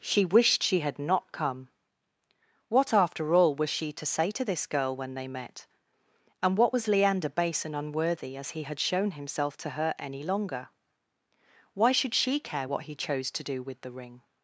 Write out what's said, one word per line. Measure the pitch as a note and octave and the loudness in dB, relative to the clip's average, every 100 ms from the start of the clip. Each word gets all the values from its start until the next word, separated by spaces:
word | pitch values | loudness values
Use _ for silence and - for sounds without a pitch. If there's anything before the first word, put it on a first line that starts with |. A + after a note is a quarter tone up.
She | - G#3 | 0 0
wished | F3+ G3+ A#3 - | 6 6 6 2
she | - F3+ | 0 0
had | D3 C3 | 0 -4
not | D3 F#3 _ | 0 0 _
come. | - D3 B2+ C3 _ _ _ _ _ _ _ _ _ _ | -4 -4 -4 -12 _ _ _ _ _ _ _ _ _ _
What, | A#3 C4+ | 2 6
after | G#3+ F3 - D#3 | 4 4 0 4
all, | F3 E3+ | 6 6
was | C#3+ D3+ | 4 -2
she | - D#3 | -2 -6
to | - | -6
say | D3 - F3 | -4 -2 -2
to | - | -2
this | A3+ F3 | -4 -4
girl | - D3 C3 | -2 -2 0
when | C3 C3 | -2 -6
they | C3 C3 | -8 -8
met? | C3 B2 - - _ _ _ _ _ _ _ | -8 -10 -14 -20 _ _ _ _ _ _ _
And | F#3 F#3+ | 0 4
what | A#3 | 4
was | B3+ G#3+ | 4 2
Leander | G3 G3 F#3+ F#3 | 4 4 2 0
base | - F3 D#3+ | 0 0 -2
and | D#3 | -4
unworthy | D3+ D3+ D3+ E3 E3+ C3 C3+ | -4 -2 0 0 0 -4 -8
as | C#3 | -8
he | D#3+ | -8
had | C#3+ D3 | -6 -4
shown | - F3+ G#3 | 0 0 0
himself | D3 C#3+ - C#3+ - | -4 -6 -2 -2 -4
to | D3 | -8
her | C3+ D#3+ - | -2 -2 -2
any | C#3 C3+ | -8 -6
longer? | D3+ G3+ G3+ C3 B2+ _ _ _ _ _ _ _ _ _ _ | -2 -2 -2 -6 -10 _ _ _ _ _ _ _ _ _ _
Why | G3 A#3 | 2 2
should | B3+ B3 | 4 0
she | - - C#4+ | -2 0 -2
care | - D3 C3 | -4 -6 -2
what | C#3 | -4
he | - | -6
chose | D3 - C#3 C3 | -8 -2 -2 -2
to | - | -6
do | C#3+ C3 | -6 -6
with | B2+ C3 | -6 -10
the | B2+ | -10
ring? | B2 B2 B2 _ _ | -12 -14 -18 _ _